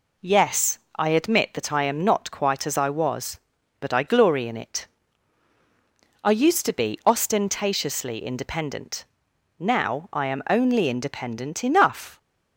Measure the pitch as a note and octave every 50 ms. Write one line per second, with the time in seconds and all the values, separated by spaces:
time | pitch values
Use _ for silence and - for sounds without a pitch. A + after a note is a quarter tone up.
0 | _ _ _ _ - F3+ G3 G3+ F3 C#3+ - - - - - - _ _ _ -
1 | D#3 D#3 D#3+ D#3+ - - A3+ G3+ - - - C#3+ - - D3+ D3 C#3+ C#3+ C#3 D3+
2 | F3 A3 F3+ - _ - - - C#3+ C#3 C3+ - - D3+ C#3 D3+ C#3 C#3 C#3+ D#3
3 | D#3+ C#3+ A#2+ A#2 - - - - _ _ _ _ _ _ _ _ - C#3 B2 B2
4 | C#3+ - A#3 B3 A3+ F#3 D3 C3+ A#2+ A#2 A2+ A2+ - _ - - - _ _ _
5 | _ _ _ _ _ _ _ _ _ _ _ _ _ _ _ _ _ _ _ _
6 | _ _ _ _ - G#3 G#3+ G#3+ C4+ E4+ E4+ - - - - - A#2 G#2+ G#2+ -
7 | _ G3+ A#3 - - - A3+ G#3 G3+ G3 - - G#3 G3+ G3 - - D3 - -
8 | - B2+ A2+ G#2+ - B2 B2+ B2 C#3+ - D#3+ E3 D#3+ C#3+ B2+ - - - - -
9 | - _ _ _ _ _ _ _ _ _ _ _ D#3+ G#3 B3 G3+ - G#2 A#2+ D3
10 | E3+ - - D3 C#3 C3+ C3+ C#3 - - F3+ A#3 B3+ B3+ A#3+ A#3 F3+ C3+ A#2+ B2
11 | B2+ C#3+ - - - A#2+ A#2 A2 B2+ C#3+ D#3+ - - B3 D4+ G4 D#4+ - - -
12 | - - - _ _ _ _ _ _ _ _